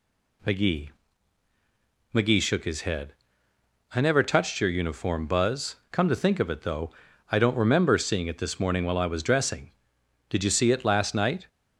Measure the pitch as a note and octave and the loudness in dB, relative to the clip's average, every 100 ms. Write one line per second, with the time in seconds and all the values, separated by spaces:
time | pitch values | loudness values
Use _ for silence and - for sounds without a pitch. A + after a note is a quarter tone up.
0 | _ _ _ _ - F#2+ G2+ D#2 D2 _ | _ _ _ _ -4 0 0 -2 -8 _
1 | _ _ _ _ _ _ _ _ _ _ | _ _ _ _ _ _ _ _ _ _
2 | _ A2+ G#2 G#2 - F#2+ F2+ D#2+ - D#2 | _ -2 4 2 2 -2 -4 -6 -4 -6
3 | C#2 _ _ _ _ _ _ _ _ B2 | -8 _ _ _ _ _ _ _ _ -2
4 | D3 D3 - - - - G2 F2 E2 D2+ | 2 2 4 2 0 -2 -2 0 -2 -4
5 | F#2+ E2 D#2 F2+ F#2+ C#3 - - _ - | -4 -4 0 0 0 -2 -10 -12 _ -2
6 | F3+ A2+ F#3 G3 F2+ D2 - D#2 E2 - | 0 2 0 0 -2 -4 -4 -4 -6 -10
7 | - _ _ G#2+ A#2+ B2 A2 D#3 E3+ G2+ | -20 _ _ 2 2 4 4 4 4 2
8 | - G2 E2+ D#2+ F2 - F#2 F2+ F2 F2+ | 2 -2 -2 -6 -8 -2 0 0 0 0
9 | F2 E2 D#2+ C3 - C#2 C#2 _ _ _ | -2 -2 0 0 0 -8 -12 _ _ _
10 | _ _ _ G2+ G2 - A#2 B2+ A2 G#2 | _ _ _ -2 0 2 2 2 2 0
11 | G2+ A2 G#2+ F3+ - _ _ | 0 -2 -2 -4 -12 _ _